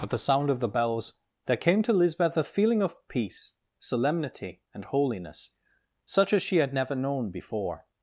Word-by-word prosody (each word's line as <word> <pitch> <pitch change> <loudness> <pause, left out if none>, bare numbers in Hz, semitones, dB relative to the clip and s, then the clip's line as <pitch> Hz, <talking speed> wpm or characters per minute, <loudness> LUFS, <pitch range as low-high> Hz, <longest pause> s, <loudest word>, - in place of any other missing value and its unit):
At - - -6
the 120 - 0
sound 140 +4 +3
of 135 -3 +1
the 120 - 0
bells 115 0 0 0.3
there - - +2
came 185 +6 +4
to 230 - +2
Lisbeth 175 -2 +3
a 160 - +3
feeling 215 +6 +2
of 180 -4 -1
peace, 115 -8 -4 0.3
solemnity, 145 +4 -2
and - - -11
holiness, 120 - -2 0.5
such 195 +1 +3
as 200 - +5
she 190 -1 +1
had 140 -4 +3
never 135 +1 -1
known 130 -5 -2
before. 90 0 -6
140 Hz, 180 wpm, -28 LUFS, 120-175 Hz, 0.5 s, as